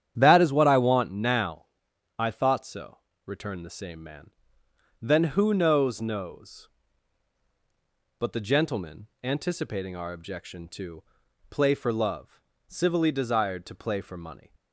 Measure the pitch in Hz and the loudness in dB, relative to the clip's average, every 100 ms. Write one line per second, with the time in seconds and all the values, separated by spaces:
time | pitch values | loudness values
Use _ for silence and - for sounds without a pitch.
0 | _ - 135 175 170 139 147 135 123 127 | _ 4 8 8 6 4 6 6 6 2
1 | 104 101 117 123 92 78 _ _ _ _ | 2 -2 0 0 -2 -8 _ _ _ _
2 | _ - 113 - 131 131 - 98 62 - | _ -4 -4 0 0 0 -4 -14 -14 -18
3 | _ _ - 98 104 95 85 - 92 82 | _ _ -12 -10 -8 -8 -10 -12 -12 -12
4 | 78 73 - _ _ _ _ _ _ _ | -14 -16 -20 _ _ _ _ _ _ _
5 | 113 151 165 135 214 202 165 151 135 110 | 2 2 4 2 2 2 4 4 2 -2
6 | 110 104 90 73 - - - _ _ _ | -4 -4 -6 -12 -20 -20 -20 _ _ _
7 | _ _ _ _ _ _ _ _ _ _ | _ _ _ _ _ _ _ _ _ _
8 | _ _ 117 117 104 139 160 113 82 85 | _ _ -4 -4 0 0 2 -4 -8 -14
9 | 107 _ 127 139 - 175 - 101 92 90 | -20 _ -6 -4 -4 -6 -6 -6 -6 -8
10 | 87 87 82 90 - 90 85 - 90 82 | -8 -10 -10 -12 -10 -14 -14 -12 -12 -12
11 | _ _ _ _ _ - 139 139 123 113 | _ _ _ _ _ 0 0 2 -2 0
12 | 107 80 - _ _ _ _ - 180 170 | -2 -2 -12 _ _ _ _ -2 0 2
13 | 160 135 117 117 101 92 - 101 - 101 | 0 0 0 0 0 -4 -10 -8 -4 -4
14 | - 90 82 73 - _ _ | -4 -12 -12 -14 -20 _ _